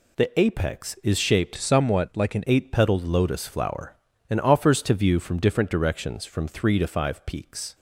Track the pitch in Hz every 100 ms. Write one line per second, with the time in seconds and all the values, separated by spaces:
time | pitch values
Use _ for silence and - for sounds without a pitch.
0 | _ - 123 - 214 - 78 123 - -
1 | - 98 - 104 87 - - 135 131 95
2 | 87 104 104 107 95 131 - 117 110 95
3 | 85 87 90 64 - - 53 50 - _
4 | _ _ _ 110 127 143 156 135 - 98
5 | 98 87 - 87 104 - 104 87 80 -
6 | - 58 - - 78 - 113 101 85 -
7 | 73 - - 87 - - - _